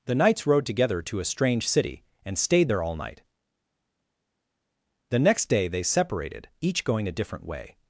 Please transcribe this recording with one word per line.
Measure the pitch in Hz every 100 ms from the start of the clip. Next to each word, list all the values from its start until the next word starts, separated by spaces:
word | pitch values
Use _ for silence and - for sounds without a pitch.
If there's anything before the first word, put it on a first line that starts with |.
The | -
knights | 127 190 220 147
rode | 143
together | 123 107 123 90
to | 82 101
a |
strange | 87 - 131 117 -
city | 156 67 65 _ _
and | 98 98
stayed | - 175 156
there | 101
all | 82
night. | 80 57 - _ _ _ _ _ _ _ _ _ _ _ _ _ _ _ _ _ _ _
The | 123
next | 165 226 -
day | 113 90
they | 90
separated, | 90 - 180 90 71 - - _
each | 170 185
going | - 110 101
a |
different | 85 104 - 82
way. | 73 53 _